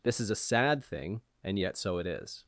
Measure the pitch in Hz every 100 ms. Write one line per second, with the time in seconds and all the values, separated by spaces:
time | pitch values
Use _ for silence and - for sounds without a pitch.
0 | 117 - 107 107 - 117 135 147 - 80
1 | 76 113 _ _ - 98 92 - 98 90
2 | 87 80 50 -